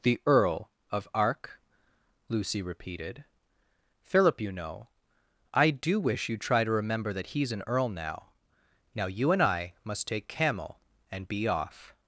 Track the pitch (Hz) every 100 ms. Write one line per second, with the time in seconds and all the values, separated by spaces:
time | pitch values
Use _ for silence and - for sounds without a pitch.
0 | 123 120 - 135 95 80 - _ _ 104
1 | - 110 107 - - - _ _ _ _
2 | _ _ _ 113 95 104 90 87 92 87
3 | 82 131 - _ _ _ _ _ _ _
4 | _ 190 185 - 104 92 80 104 113 _
5 | _ _ _ _ _ - 156 143 156 208
6 | 151 107 - 110 - 120 110 110 107 113
7 | 104 95 90 143 135 104 - 127 127 90
8 | 80 78 - _ _ _ _ _ _ -
9 | 95 95 139 190 123 87 87 _ - 104
10 | - 107 - - 160 101 76 - _ _
11 | _ 98 92 104 110 85 73 - - _